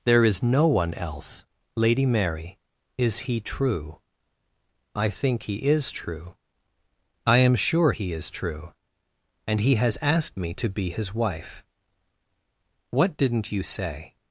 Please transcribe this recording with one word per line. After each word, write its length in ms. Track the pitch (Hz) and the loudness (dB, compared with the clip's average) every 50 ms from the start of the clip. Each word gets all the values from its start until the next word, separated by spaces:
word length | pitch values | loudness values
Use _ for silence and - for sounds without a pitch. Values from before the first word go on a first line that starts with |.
| _ | _
There 220 | 123 120 120 117 | 6 6 6 6
is 160 | 110 101 - | 6 4 2
no 260 | 120 120 123 139 160 | 0 2 2 4 4
one 260 | 165 127 95 85 85 85 | 4 4 2 0 0 -4
else, 500 | - 87 82 76 76 - - - - _ _ _ _ _ _ _ | -6 -6 -6 -6 -8 -8 -10 -10 -12 _ _ _ _ _ _ _
Lady 300 | 110 113 113 117 127 135 | 0 2 2 2 2 2
Mary. 520 | 131 120 110 98 85 80 78 80 85 - _ _ _ _ _ _ _ _ | 2 2 2 0 0 -2 -4 -8 -12 -16 _ _ _ _ _ _ _ _
Is 220 | - 127 117 - - | -2 -2 0 0 -2
he 200 | - - 120 113 | -2 -2 -4 -4
true?" 600 | - - - - 135 131 104 80 76 76 78 _ _ _ _ _ _ _ _ _ _ _ _ _ _ _ _ _ _ _ _ | -4 -6 -4 -2 -2 0 0 -2 -6 -10 -14 _ _ _ _ _ _ _ _ _ _ _ _ _ _ _ _ _ _ _ _
"I 140 | - 107 107 | -2 -2 -2
think 340 | - - - 131 123 113 | -2 0 -2 0 0 -2
he 160 | - - 101 | -4 -4 -4
is 340 | - 131 139 151 156 139 - | -2 2 2 2 2 0 -4
true." 440 | - - - 87 82 78 82 90 - _ _ _ _ _ _ _ _ _ _ _ _ _ _ _ _ _ _ | -6 -8 -8 -6 -8 -8 -10 -14 -16 _ _ _ _ _ _ _ _ _ _ _ _ _ _ _ _ _ _
"I 140 | 117 117 123 | 4 6 6
am 160 | 127 127 123 | 6 6 4
sure 360 | 107 - - - 170 170 139 | 4 2 0 2 4 4 2
he 240 | 110 - 101 90 82 | 2 0 -4 -4 -4
is 160 | 80 78 - | -4 -6 -8
true. 440 | - - - 85 78 76 78 80 _ _ _ _ _ _ _ _ _ _ _ _ _ _ _ | -8 -6 -4 -4 -4 -6 -10 -14 _ _ _ _ _ _ _ _ _ _ _ _ _ _ _
And 140 | - 110 - | -2 0 2
he 140 | 104 135 135 | 2 2 2
has 220 | 104 123 120 107 - | 4 2 0 0 0
asked 360 | 147 143 160 170 156 - - | -2 0 0 2 0 -2 -4
me 160 | 98 90 85 85 | -4 -6 -4 -4
to 140 | - - 107 | -4 -4 -2
be 220 | 95 104 95 90 | -2 -2 -4 -2
his 240 | - - 107 95 101 | -2 -4 -6 -4 -2
wife." 480 | 113 117 101 80 80 87 - - - _ _ _ _ _ _ _ _ _ _ _ _ _ _ _ _ _ _ _ _ _ _ _ _ _ _ | -2 -2 -2 -4 -6 -12 -14 -18 -20 _ _ _ _ _ _ _ _ _ _ _ _ _ _ _ _ _ _ _ _ _ _ _ _ _ _
"What 260 | - 127 165 196 151 | 0 0 0 0 2
didn't 340 | - 139 127 117 113 107 - | 0 0 2 2 0 -2 -2
you 120 | 107 98 95 | -2 -2 -2
say?" 500 | - - - 95 82 78 73 73 - _ _ _ _ | -2 -2 -4 -4 -6 -6 -8 -12 -16 _ _ _ _